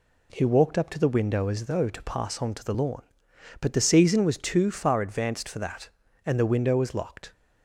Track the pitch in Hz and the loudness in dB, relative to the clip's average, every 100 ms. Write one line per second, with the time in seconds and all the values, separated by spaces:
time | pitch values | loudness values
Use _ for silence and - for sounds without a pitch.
0 | _ _ _ - 127 123 151 - 160 151 | _ _ _ -2 2 4 4 2 -4 0
1 | 151 120 104 104 98 104 113 170 120 - | 2 2 0 0 0 -4 -4 -2 -2 -6
2 | - 123 110 - 117 107 - 107 143 - | -8 -6 -6 -6 -6 -6 -6 -2 -4 -6
3 | _ _ _ _ - - 131 127 - 160 | _ _ _ _ -20 -6 -2 0 4 6
4 | 175 220 185 - - 175 196 - 156 117 | 6 4 2 -2 -2 0 0 0 0 0
5 | 98 107 117 113 - 107 101 - - _ | -2 -2 -4 -4 -10 -8 -8 -10 -18 _
6 | _ _ - 123 113 120 123 127 127 - | _ _ -2 0 2 2 2 0 0 -4
7 | - - - _ _ _ | -8 -14 -20 _ _ _